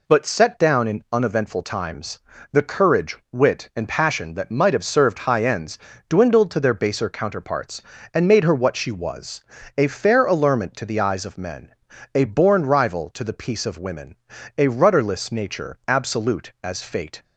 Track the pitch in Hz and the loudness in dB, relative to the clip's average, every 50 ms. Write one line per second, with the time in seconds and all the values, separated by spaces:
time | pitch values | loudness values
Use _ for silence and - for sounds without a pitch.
0 | _ _ 156 143 - - - - 220 240 233 _ 170 156 143 123 117 110 104 104 | _ _ 2 2 2 -4 2 2 2 2 4 _ 2 4 4 2 2 0 -4 -6
1 | - _ - 120 123 110 95 110 107 - - 92 87 - - 98 90 82 73 71 | -6 _ -2 -2 -2 0 0 -2 -2 -2 -6 -8 -6 -6 -8 -6 -6 -8 -10 -12
2 | - - - _ _ _ - - - _ - 147 143 - - - 196 180 135 101 | -14 -14 -16 _ _ _ -20 -20 -20 _ 0 0 0 0 0 2 2 4 4 2
3 | 80 - - _ _ _ - 123 139 127 90 - - - _ 117 110 110 - - | 0 -4 -14 _ _ _ 0 4 4 4 4 0 -10 -10 _ -8 -8 -4 -2 -2
4 | 160 156 - - 85 80 82 98 - _ 110 131 180 202 147 104 90 - - 151 | -2 -2 -2 -4 -8 -8 -8 -8 -8 _ -2 0 0 0 0 -2 -4 0 2 4
5 | 143 120 98 - - - 123 110 110 127 120 87 78 - - _ - - - - | 4 2 2 -2 -2 -2 0 0 0 0 -2 -2 -6 -10 -14 _ -20 -20 -20 -20
6 | _ _ 160 185 240 247 226 226 214 175 - 160 135 131 117 - - 104 104 - | _ _ 2 4 4 6 6 4 2 2 0 0 0 0 0 0 -2 -4 -2 -2
7 | 117 98 - - 113 104 - 92 - - 85 71 - - - - _ - - - | -6 -6 -4 -6 -8 -6 -6 -10 -8 -6 -8 -8 -8 -10 -16 -18 _ -20 -20 -20
8 | - - _ 165 175 185 220 214 156 165 160 127 127 123 - - - 123 107 87 | -20 -4 _ 0 4 6 6 6 6 4 2 4 2 0 0 0 -6 -6 -6 -6
9 | 87 78 - 64 - - - - _ _ - - - - _ - 143 143 - - | -6 -8 -8 -10 -14 -16 -16 -16 _ _ -20 -20 -20 -8 _ 0 0 0 0 0
10 | - 202 233 262 254 - 190 156 147 143 139 120 98 85 _ - 110 104 110 107 | 2 4 4 4 4 2 2 2 4 2 2 0 -2 -6 _ -12 -8 -4 -2 0
11 | 101 98 98 95 95 98 - - 92 87 73 65 60 - _ _ _ _ - - | 0 0 -2 -4 -6 -10 -10 -10 -10 -10 -10 -12 -16 -20 _ _ _ _ -20 -20
12 | - _ _ 139 135 104 101 147 170 196 202 190 151 131 143 143 131 110 87 85 | -20 _ _ 0 0 2 2 4 4 4 4 4 2 2 2 2 2 0 -2 -6
13 | 76 - _ - 123 107 107 - - - 113 - - 110 90 85 90 95 87 76 | -8 -8 _ -8 -8 -8 -8 -8 -6 -6 -6 -4 -6 -8 -8 -6 -8 -8 -8 -8
14 | 69 71 - _ _ _ - - - - _ - 143 135 117 123 165 208 190 156 | -12 -16 -20 _ _ _ -20 -20 -20 -10 _ 0 0 0 2 4 4 4 4 4
15 | 113 101 95 - - - 117 113 104 92 - - 71 64 67 _ _ - 127 135 | 0 0 -4 -6 -6 -6 -6 -6 -6 -6 -8 -10 -10 -12 -14 _ _ -2 -2 0
16 | 127 - - 120 107 123 107 87 - - _ _ - 92 92 - - - - 101 | -2 -2 -6 -2 -2 -2 -2 -4 -6 -14 _ _ -10 -8 -8 -8 -12 -8 -6 -8
17 | 78 76 - - _ _ _ | -6 -8 -14 -20 _ _ _